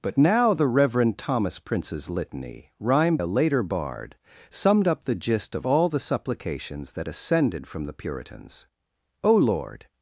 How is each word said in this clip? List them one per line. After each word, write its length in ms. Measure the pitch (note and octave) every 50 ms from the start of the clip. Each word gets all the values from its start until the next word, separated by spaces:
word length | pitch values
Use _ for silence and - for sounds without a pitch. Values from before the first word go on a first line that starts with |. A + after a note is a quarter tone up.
But 160 | - G2+ -
now 360 | C3+ C#3+ E3+ G#3+ A#3+ B3 A3+ F#3+
the 120 | D#3 D#3
Reverend 500 | C3 A#2 C3+ C#3+ C3+ A#2 B2 A#2+ A#2 G#2 -
Thomas 400 | - - C3+ A#2 G#2 F2+ - -
Prince's 500 | _ - A#2 F#2 - - E2 D#2 C#2+ E2
litany, 640 | F2 F2+ D#2 _ - C#2 C2 B1 A1+ A1+ - _ _ _
rhymed 400 | - A#2 C3 D3 D#3+ E3+ E3
a 100 | D3 F2
later 360 | E2+ F#2+ A#2+ D#3 D#3+ C#3+ B2+ G#2
bard, 520 | E2 F#2+ F2 D2+ C#2 A#1+ A1 A1 A#1+ - _ _ _ - - - _
summed 380 | - - - G3 G#3 G#3+ F#3+
up 180 | F3+ D#3+ - _
the 100 | - A#2+
gist 380 | - - A#2 A2+ G#2+ - - -
of 120 | - C3+
all 220 | C3 C3+ D#3 E3+ F3
the 100 | D#3 C3+
supplications 920 | - - C#3+ - _ - A#2+ - - E2+ D2 C2+ - - D2 D2 C#2 -
that 160 | - - E2 D#2+
ascended 580 | D#2 - - - E3+ E3 D3+ A#2 E2+ D2+ C2+
from 180 | - - D#2+ D2+
the 80 | C#2+
Puritans: 760 | - - - E2+ C#2+ B1+ B1 - A1+ G#1+ G#1 A1 - - - _ _ _ _ _ _ _ _ _ _ _ -
O 100 | G#3 A3+
Lord! 520 | G#3+ D3 A2+ F#2+ D#2 C2 G#1 G#1+ - - _ _ _